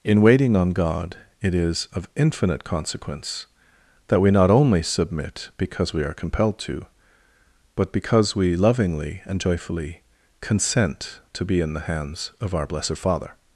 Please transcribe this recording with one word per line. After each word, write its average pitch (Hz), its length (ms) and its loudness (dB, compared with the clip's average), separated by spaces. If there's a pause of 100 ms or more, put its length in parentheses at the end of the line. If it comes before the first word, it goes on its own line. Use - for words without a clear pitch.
In 107 200 6
waiting 123 320 6
on 90 160 2
God 85 460 -2 (240)
it 95 120 0
is 85 400 -2
of 87 220 -8
infinite 120 480 0
consequence - 840 -8 (640)
that 101 120 2
we 98 120 6
not 95 180 6
only 113 320 6
submit, 80 760 -4
because - 360 -4
we 78 100 -2
are 71 100 -6
compelled 98 460 -2
to, - 280 -10 (880)
but 98 180 -2
because 110 420 2
we 90 200 2
lovingly 90 680 0
and 95 140 -4
joyfully 85 600 -4 (400)
consent - 760 -2 (140)
to - 120 -6
be 90 160 0
in 78 120 -4
the 78 80 -6
hands 78 500 -8 (100)
of 90 140 -4
our 76 100 -2
blessed - 320 -6
Father. 85 380 -4 (200)